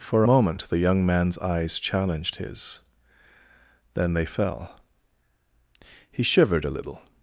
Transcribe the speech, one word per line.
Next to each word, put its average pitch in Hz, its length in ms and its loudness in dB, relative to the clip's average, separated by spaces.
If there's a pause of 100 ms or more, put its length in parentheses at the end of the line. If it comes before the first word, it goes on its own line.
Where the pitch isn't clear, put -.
For 110 260 2
moment 107 420 2
the 85 80 0
young 92 260 2
man's 87 360 2
eyes 85 380 -2
challenged 90 580 -4
his. - 480 -10 (1120)
Then 87 180 0
they 82 120 0
fell. 92 540 -6 (1300)
He - 100 -6
shivered 101 420 4
a 73 60 -4
little. - 320 -10 (220)